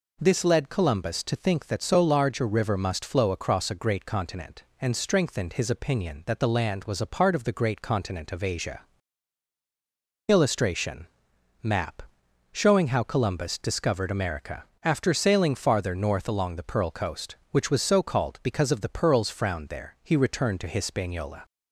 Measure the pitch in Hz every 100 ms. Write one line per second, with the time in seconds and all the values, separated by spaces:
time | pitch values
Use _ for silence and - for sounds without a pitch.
0 | _ _ 165 185 175 160 143 - 170 104
1 | 85 - - - - 170 - 110 - 180
2 | 170 147 139 - 120 110 110 95 95 90
3 | - 139 107 92 - 95 - 92 113 98
4 | - 104 87 92 - - _ _ 131 117
5 | - 196 175 - 90 - 113 120 - 127
6 | 85 73 98 113 123 117 113 98 101 101
7 | 110 - 190 165 120 - 113 104 - 107
8 | - 90 - 87 98 85 - - _ _
9 | _ _ _ _ _ _ _ _ _ _
10 | _ _ - 202 139 - 110 82 - 71
11 | 80 _ _ _ _ _ 110 101 82 -
12 | - _ _ _ _ - 208 202 151 131
13 | 110 143 110 90 87 - - - - 98
14 | 95 98 90 73 - - - _ 165 147
15 | 185 151 202 202 170 131 - 107 95 90
16 | 104 98 - 101 90 82 - - 85 -
17 | 90 - - - _ 143 - 139 - 196
18 | - 110 73 - 127 - 135 127 - -
19 | 170 127 104 - 104 85 76 76 - _
20 | - 151 131 - 123 92 87 104 - -
21 | 90 87 71 - - _ _